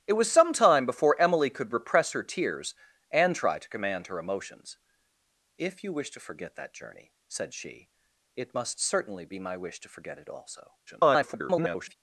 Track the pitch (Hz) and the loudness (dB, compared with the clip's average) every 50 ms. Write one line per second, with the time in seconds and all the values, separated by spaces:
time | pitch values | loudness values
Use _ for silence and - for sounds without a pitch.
0 | _ - 208 220 233 214 - 330 339 339 302 - 233 190 156 139 127 120 120 - | _ 0 2 2 2 6 6 6 6 6 4 6 8 8 8 8 4 0 -2 4
1 | 156 147 139 - 170 175 180 160 147 131 - - 131 104 117 117 - - - 170 | 4 4 6 6 4 4 4 4 2 0 0 -4 -6 -2 -2 -4 -2 4 4 4
2 | 147 - - 123 101 - - 190 160 104 78 69 76 - - _ - _ _ _ | 4 4 -4 -6 -8 -6 -4 -2 -2 -2 -2 -6 -10 -12 -14 _ -20 _ _ _
3 | _ _ - 151 175 185 165 - - 95 78 80 - - - 110 101 98 98 90 | _ _ 2 4 4 4 2 0 0 0 0 -2 -8 -12 -8 -6 -4 -4 -4 -4
4 | 90 - 95 85 82 92 98 95 - - - - _ - - _ _ _ _ _ | -8 -8 -10 -8 -4 -4 -4 -4 -6 -12 -18 -20 _ -20 -20 _ _ _ _ _
5 | _ _ _ _ _ _ _ _ _ _ _ - 156 185 190 - - 196 170 147 | _ _ _ _ _ _ _ _ _ _ _ -8 -8 -8 -8 -8 -10 -6 -6 -6
6 | 131 - - - - - 87 80 87 - _ - - - - - - - 50 50 | -6 -8 -12 -16 -16 -16 -14 -12 -14 -14 _ -14 -16 -14 -16 -18 -18 -18 -20 -20
7 | - _ _ _ _ _ - - 101 - - - - 76 58 - _ _ _ _ | -20 _ _ _ _ _ -8 -8 -8 -8 -8 -14 -14 -14 -16 -18 _ _ _ _
8 | _ _ _ _ _ _ _ 123 127 _ - 123 120 - - - - - - 190 | _ _ _ _ _ _ _ -10 -10 _ -6 -6 -6 -6 -6 -4 -2 0 0 0
9 | - 110 101 90 85 80 98 95 95 92 92 92 90 85 - - - - - - | -2 -2 -10 -12 -10 -12 -12 -10 -8 -8 -8 -6 -8 -10 -10 -12 -20 -20 -20 -16
10 | 80 - - - - - - - - - - - - - _ _ _ - - - | -12 -12 -14 -12 -14 -14 -14 -14 -14 -18 -20 -20 -20 -20 _ _ _ -20 -2 2
11 | 170 151 135 147 135 - - 113 - - 190 170 165 175 165 - - - - _ | 4 4 4 4 0 -2 -6 -8 -2 -2 0 0 0 -2 -4 -6 -10 -12 -20 _